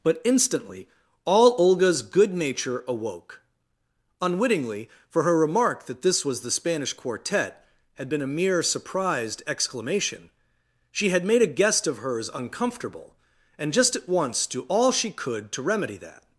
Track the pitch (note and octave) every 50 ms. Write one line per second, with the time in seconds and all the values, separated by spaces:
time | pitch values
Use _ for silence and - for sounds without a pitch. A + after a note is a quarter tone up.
0 | _ D#3+ E3 E3 - A#3 C4 B3+ - - - C3+ A2+ G2 F#2 F#2 F#2+ _ _ _
1 | _ _ _ _ _ E3 F#3 A3 A#3+ B3 A#3+ G#3 F3 F#3 F#3+ F3 F#3 F#3 E3+ C#3
2 | A2+ G#2 - F3+ G#3 G#3 F#3 F3+ D#3+ C#3 B2+ - - C3 B2 B2 - - B2 A2
3 | A2 A2 F2+ E2+ _ - - - _ _ _ _ _ _ _ _ _ _ _ _
4 | _ _ _ _ F#3 F3+ F3 F3+ A#3+ C4 A3+ E3 C3 A2+ G#2+ G#2 A2+ _ - _
5 | _ _ - E3 C#3+ F3 E3+ D#3+ D#3+ D3+ E3 A3+ B3 G3 C3+ - - - B2+ -
6 | - - - - - C#3+ B2+ - A#2 A#2+ - - - E3+ E3+ D#3 C3+ A2+ - -
7 | - C3 A2 G#2 _ - F#3+ F#3+ B2 F#2 - - _ _ _ _ _ _ _ -
8 | C#3 C3 D3+ D3 C#3 C3+ C#3+ D#3+ F#3 F#3+ F#3 E3+ D3 - - C3 - - - F#3
9 | F#3+ F#3 D#3+ B2+ A2+ A2 G2+ - - - C#3+ - - - - B2 A2 C3 F#3 G#3
10 | - - - - E2+ E2+ _ _ _ _ _ _ _ _ _ _ _ _ _ -
11 | G#3 G3 F3+ F3+ E3 G3+ A3+ B3 A3+ E3+ C#3+ E3+ G3 A3 - - - E3 C3 G#2
12 | B2+ C3 B2 A2+ A2 A2+ - C#3+ B2 A2+ - - A#3+ B3 A#3+ - - G#2+ F2 -
13 | - - _ _ _ _ _ _ _ _ _ - D#3 D3+ D3 A#3+ A#3+ - - A#3+
14 | - F3 F3+ F3+ D3+ B2+ A2 - - - - B2 B2 - F3+ A3 B3 C4 B3+ -
15 | - G#3+ - - - C#3 A#2 G#2+ G#2 G#2+ - - B2+ E3+ A3 G#3+ E3 A2 G#2 F2+
16 | F2 D#2+ - - _ _ _